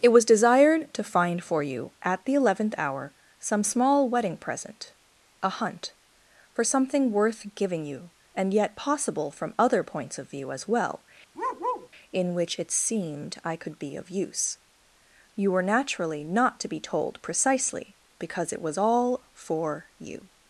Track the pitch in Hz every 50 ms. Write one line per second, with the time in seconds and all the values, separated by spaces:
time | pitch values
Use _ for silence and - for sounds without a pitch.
0 | - 240 226 240 220 - 226 202 226 240 247 262 285 311 320 320 302 - - -
1 | 208 - - 180 175 175 175 175 - - 170 156 147 143 131 113 127 - _ _
2 | - 180 185 185 _ 262 269 285 262 214 185 214 214 214 - - 156 143 135 135
3 | 135 139 _ _ _ _ _ _ - - 220 208 208 - - 240 247 269 285 285
4 | 277 240 240 240 220 185 156 - - - 123 - - - 214 _ - - - _
5 | _ _ _ _ _ _ _ _ - 190 190 - 226 185 - 170 - - - _
6 | _ _ _ _ _ _ _ - - _ _ - 233 - - 269 262 262 294 285
7 | 269 247 208 208 208 226 220 - - 202 _ - 202 190 180 160 151 147 143 131
8 | - 175 _ _ _ _ _ 202 190 190 196 214 208 - - - - 285 294 285
9 | - - - 156 151 143 - - - - - - 226 254 - 190 160 - - 156
10 | 131 123 - - 131 - - 139 139 135 135 131 - - 226 240 185 - - -
11 | _ _ - - - _ _ 311 427 508 - - 339 494 494 - - - - -
12 | - _ - 190 180 180 175 175 170 - - - 170 - - - - - 226 214
13 | 180 160 147 143 151 - - - - 170 165 160 - 160 151 _ 151 139 143 -
14 | - - 180 196 175 - - - - - - _ _ _ _ _ _ _ _ _
15 | _ _ _ _ _ _ _ - 196 196 180 185 180 190 214 247 285 277 - -
16 | 175 160 156 147 147 156 180 226 254 247 - - - - - 156 - - - 156
17 | - - - - - - 170 - - 269 269 262 - - - - - - - _
18 | _ _ _ _ 180 165 - 180 165 - - - 170 156 147 190 202 226 233 240
19 | 247 247 247 - _ _ _ - - - 165 160 165 156 147 151 - - _ _
20 | - 73 78 - - 190 _ _ _